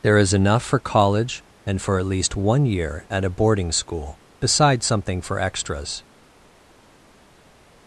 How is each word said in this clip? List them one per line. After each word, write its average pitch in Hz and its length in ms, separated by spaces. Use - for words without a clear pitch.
There 107 140
is 101 160
enough 101 300
for - 180
college 104 640
and 98 160
for 95 180
at 95 60
least 95 280
one 110 300
year 85 460
at 98 160
a 95 40
boarding 98 400
school, 78 520
besides 139 460
something 95 340
for 98 180
extras. - 680